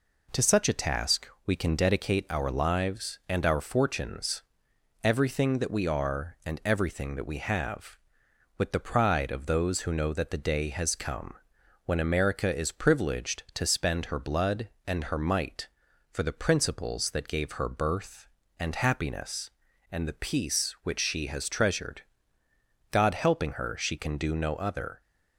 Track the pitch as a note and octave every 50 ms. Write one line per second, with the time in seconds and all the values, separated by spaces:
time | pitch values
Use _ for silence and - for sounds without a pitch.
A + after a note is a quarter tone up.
0 | _ _ _ _ _ - - - - - - G#3+ - - G#2+ - - D#2+ C2+ A1+
1 | A#1 - - - - - - _ _ - F#2 - - E2 D#2+ - F2+ F#2+ G2+ -
2 | - - G2 G2 F#2 - E2 D2+ C#2 C2+ B1+ C2+ D2+ E2 F2 F2+ F#2 G2 F#2+ G#2+
3 | - - - - _ - F#2 F2+ D#2 E2 D#2 D2 - - - B2 C3+ C3+ - -
4 | C#2+ - - - - - - - _ _ _ _ _ _ _ _ _ _ _ _
5 | - A2 A2+ B2+ C#3 C3 - - C#3 C3+ C3 B2 B2 - G#2 G#2+ F#2 E2 D2+ C#2+
6 | C#2 C#2 C#2 C#2+ D2+ F2 - _ _ D#2+ D#2+ - - G#2 A2 G2 G2 D#2+ - -
7 | C#2+ C#2 C#2+ C2+ A1+ - D#2 C#2 - - G#2+ F#2 C#2+ A1+ - - - - - _
8 | _ _ _ _ _ _ _ _ _ _ _ - G2 - - F2 - - - A#2+
9 | A2+ G#2 F2 D2+ C#2 C2 C2 C2 C2 D2 D#2+ E2 E2+ F2+ F#2 - - F2 E2 D#2
10 | D2+ D#2 D#2 - E2 - - D2+ - D#2+ D2+ D2+ D2+ D2+ - - E2+ D#2 - -
11 | - - C3 G2+ - - - - _ _ _ _ _ _ _ _ _ - F2 E2
12 | D#2+ D#2+ E2+ F2+ F#2+ G2 F#2+ - - F#2+ E2 D2 E2 - - _ - D3+ D#3+ C#3
13 | G2 C#2+ B1+ B1 B1 - - - - - _ - F2 - - - - F2 E2 E2+
14 | - - D2+ C#2+ C2+ D2 D2 E2 F#2 G2 G#2 G#2+ A2+ - _ _ _ - F2+ E2+
15 | D2 - E2 D#2 D#2 E2+ F#2+ F#2+ D2+ - - - - - _ _ _ _ _ _
16 | _ _ _ - E2+ D#2 - _ - - D#3+ D3+ - - - - - A#1 A1+ A#1+
17 | - - - D2+ C#2+ - - D#2 D2+ C#2+ - - C2+ A#1+ B1+ - D2+ D#2 E2+ G2+
18 | - - - - - _ _ _ _ _ _ - E2+ E2 D#2 - - B2+ B2+ -
19 | E2 C#2+ A1 G1+ - - - - - - _ _ _ _ _ _ _ _ F#2+ F2
20 | E2 D#2 - _ - - - C#3 F#2 C#2+ - - - - - _ _ F2 E2 -
21 | - - - E2 D2 C#2 C#2 C#2+ - - - - A2+ G2+ F#2 - - - - -
22 | - _ _ _ _ _ _ _ _ _ _ _ _ _ _ _ _ _ - G#2
23 | G#2+ G#2+ F2 - - E3 E3 - - D2 C2+ - B1+ A#1+ - - - - E2 -
24 | - D2+ D2+ C#2+ D#2 D#2 D#2 D#2+ D#2 D#2 D2+ - F#2+ G2+ - - - - - -
25 | _ _ _ _ _ _ _